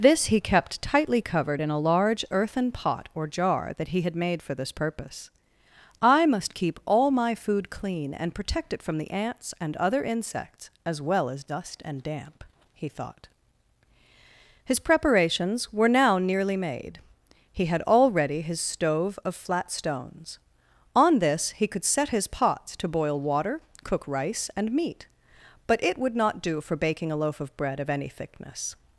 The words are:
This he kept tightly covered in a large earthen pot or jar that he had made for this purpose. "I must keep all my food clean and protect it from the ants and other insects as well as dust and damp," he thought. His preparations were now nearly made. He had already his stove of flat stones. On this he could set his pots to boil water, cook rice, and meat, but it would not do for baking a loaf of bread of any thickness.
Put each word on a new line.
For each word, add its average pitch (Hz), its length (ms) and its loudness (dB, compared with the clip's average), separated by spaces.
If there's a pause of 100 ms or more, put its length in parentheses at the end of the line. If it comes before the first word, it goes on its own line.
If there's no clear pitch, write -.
This 294 240 6
he 220 140 4
kept - 420 0
tightly 262 400 2
covered 147 400 -2
in 151 100 0
a 151 100 0
large 185 520 2
earthen 226 400 0
pot - 420 -4
or 156 140 -4
jar 175 500 -2
that 156 120 -6
he 170 140 0
had 165 120 -2
made 170 260 -2
for - 140 -6
this 131 160 -6
purpose. - 580 -8 (720)
"I 277 240 8
must 240 280 2
keep 170 320 -2
all 254 260 4
my 233 240 0
food 202 340 -2
clean 160 440 -6
and 165 200 -4
protect - 380 -4
it - 100 -6
from 160 160 -4
the 156 140 -6
ants - 480 -6
and 151 160 -4
other 202 260 0
insects - 680 -6 (160)
as 160 160 -4
well 156 280 0
as 139 140 -8
dust - 400 -10
and 143 180 -8
damp," 151 440 -10 (280)
he - 140 -10
thought. - 400 -12 (1400)
His 262 160 0
preparations 220 960 2
were 220 160 4
now 247 280 6
nearly 190 380 0
made. 170 460 -6 (500)
He 185 140 0
had 165 160 0
already 180 580 4
his 165 220 -6
stove 170 640 -2
of 185 100 -4
flat - 340 -4
stones. 139 680 -8 (560)
On 294 240 6
this 156 300 2
he - 180 -2
could 185 160 -6
set 294 240 2
his 214 200 -2
pots - 500 -2
to - 100 -4
boil 151 320 0
water, 147 400 -2 (240)
cook - 240 -4
rice, 143 480 -4
and 214 160 -2
meat, 285 360 -2 (600)
but - 160 2
it - 140 0
would 247 180 -2
not 214 260 0
do 160 200 -2
for 165 160 -4
baking 160 340 0
a 151 60 -2
loaf 151 240 -2
of 139 160 -8
bread 139 240 -4
of 143 80 -4
any 139 180 -4
thickness. - 680 -12 (220)